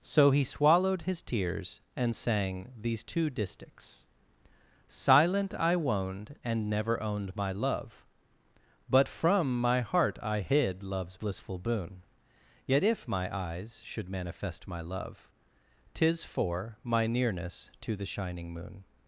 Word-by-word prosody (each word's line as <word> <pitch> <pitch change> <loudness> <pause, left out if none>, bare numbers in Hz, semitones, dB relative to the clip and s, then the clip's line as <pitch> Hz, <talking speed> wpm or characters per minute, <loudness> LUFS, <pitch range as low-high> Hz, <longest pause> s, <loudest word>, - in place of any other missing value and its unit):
So 140 -2 +6
he 140 +1 +4
swallowed 170 +7 +4
his 185 -2 -2
tears 95 -4 -3
and 120 -2 +1
sang 100 -1 0
these 115 0 -2
two 165 -2 0
distichs, 105 -9 -7 0.8
"Silent 195 +6 +5
I 170 -1 +3
woned 105 - -2
and 115 -3 -1
never 110 +2 0
owned 105 -3 -3
my 100 -2 -1
love; 100 +3 -3 0.8
But 135 +1 +6
from 165 -9 +2
my 125 +1 +3
heart 165 +6 +2
I 105 -1 0
hid 120 -5 +2
love's 95 -2 -5
blissful 95 -2 -5
boon; 95 -4 -3 0.6
Yet, 135 +2 +4
if 220 +1 +1
my 95 0 -2
eyes 95 +5 -6
should 90 - -7
manifest 90 -3 -6
my 85 - -5
love, 90 +3 -8 0.6
'Tis 165 +1 +3
for 95 +6 -3
my 115 -2 +2
nearness 110 -7 -1
to 110 - -3
the 100 - -5
shining 90 -4 -5
moon." 90 +3 -11
110 Hz, 135 wpm, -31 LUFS, 95-135 Hz, 0.8 s, So